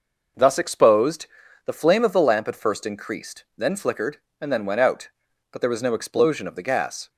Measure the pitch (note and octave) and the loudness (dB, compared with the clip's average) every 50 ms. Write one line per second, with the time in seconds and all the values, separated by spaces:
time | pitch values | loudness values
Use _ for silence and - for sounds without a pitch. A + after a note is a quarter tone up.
0 | _ _ _ _ _ _ _ - B2 C3+ - - E3+ - - _ C#3 A#2 G#2+ G#2+ | _ _ _ _ _ _ _ 4 4 4 4 2 -6 -6 2 _ 6 6 6 6
1 | A#2 D3+ E3 - - _ _ - _ _ _ _ _ - A#2 - - D#3+ F#3+ A3+ | 2 -2 -4 -8 -16 _ _ -20 _ _ _ _ _ -12 -10 0 2 2 4 4
2 | A#3+ G#3+ F3+ F#3+ D#3 B2+ G#2+ G#2+ A2 B2 A2+ - - A2+ G2 - - A2 G#2 G2+ | 2 0 2 2 2 4 2 2 0 -6 -10 -4 -4 -4 -4 -2 -6 -10 -10 -10
3 | - - A2 E2 - - - - _ _ _ - G#2+ C#3+ G3 G3 - C3 A2+ - | -10 -10 -10 -10 -10 -16 -18 -20 _ _ _ -4 -4 -4 -4 -2 -4 -4 -4 -2
4 | G#2+ C#3+ D3 _ _ _ _ _ D#3 C#3+ C3+ A2 G2+ G2 G2+ A2+ B2+ A2+ D2+ - | -6 -6 -6 _ _ _ _ _ -6 -4 -4 -4 -2 -4 0 2 2 2 0 -2
5 | - - _ _ _ _ _ _ _ _ _ - - B2 A#2+ G#2+ B2+ B2 A#2 G#2+ | -12 -20 _ _ _ _ _ _ _ _ _ -4 -4 -2 -2 -2 -2 -4 -4 -4
6 | - - _ A#2+ - D#3+ C#3+ B2 G#2 F2 D#2+ F2+ F#2 B2+ C3 A2 D2+ A#1+ - - | -6 -6 _ 2 2 2 2 -2 -8 -10 -10 -8 -4 -2 -2 -2 -2 -4 -8 -14
7 | - _ _ | -16 _ _